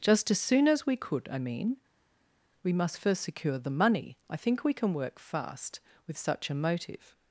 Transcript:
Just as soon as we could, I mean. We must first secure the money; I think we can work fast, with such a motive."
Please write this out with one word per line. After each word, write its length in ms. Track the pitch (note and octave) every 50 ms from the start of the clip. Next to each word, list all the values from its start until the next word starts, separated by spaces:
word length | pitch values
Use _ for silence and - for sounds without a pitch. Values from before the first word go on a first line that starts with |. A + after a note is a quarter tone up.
Just 280 | - G#3 G#3+ G#3+ - -
as 100 | G#3 -
soon 280 | - - B3+ C4+ C#4+
as 180 | D4+ D4+ D4 -
we 120 | C#4 C4
could, 320 | B3 - - D#3+ B2+ - -
I 60 | - C3
mean. 380 | B2+ B2+ A#2+ A#2 F#3 A3+ C4+ - _ _ _ _ _ _ _ _ _ _ _ _ _ _ _ _
We 100 | - F#3
must 260 | F3 F3+ F3 E3 - -
first 240 | - G3+ F#3+ -
secure 340 | - - - - - D3+ C3+
the 140 | C3 B2 C3+
money; 480 | C3+ D3 F#3+ A#3 A3 D3+ - - - _ _ -
I 80 | -
think 260 | - - A#3+ B3 B3
we 100 | - D4 C#4+
can 180 | - - G3+
work 260 | E3+ D3 C3 - _ -
fast, 640 | - - - D3+ - - - - - - - - _ _ _ _ _
with 100 | - D3+ -
such 320 | - - C#3+ - - -
a 40 | C#3+
motive." 640 | C#3+ D3+ E3 E3+ E3+ - - - - - - _ _ _ _